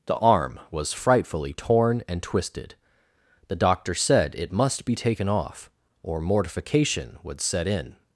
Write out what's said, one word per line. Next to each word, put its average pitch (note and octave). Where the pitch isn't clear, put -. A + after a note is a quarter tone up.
The E2
arm D#2+
was D2+
frightfully E2+
torn A#2
and F2
twisted; -
the G2
doctor F#2
said F2+
it E2+
must A#2+
be A#2+
taken A2
off, G2+
or E2
mortification F2+
would D2
set F2
in. F#2